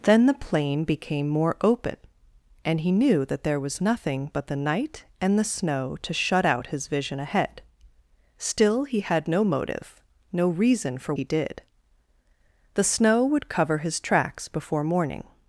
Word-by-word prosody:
Then 220 +3 +8
the 280 - +6
plain 150 - -1
became 150 -2 -2
more 155 +2 +1
open, 230 +5 +2 0.7
and 160 0 +1
he 180 +2 0
knew 210 - +4
that 135 - -5
there 150 -2 0
was 140 +2 -5
nothing 155 - -1
but - - -4
the 145 - -4
night 150 - -3 0.2
and 190 +2 +3
the 215 - +4
snow 145 -11 -2
to 170 - -5
shut 185 +3 +2
out 125 -7 +2
his 145 -2 -6
vision 140 -2 -3
ahead. 145 - -2 0.8
Still 225 +4 +2
he 235 -7 -2
had 165 -5 -1
no 175 +6 +3
motive, 200 - -3 0.3
no 175 0 +2
reason 180 - +2
for 150 +4 -5
he 140 -1 -3
did. 155 +3 -3 1.1
The 200 - +2
snow 225 +4 +5
would 295 +2 +1
cover 160 -2 +1
his 160 +1 -3
tracks - - 0
before 155 -1 -3
morning. 165 -3 -1
165 Hz, 165 wpm, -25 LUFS, 145-210 Hz, 1.1 s, Then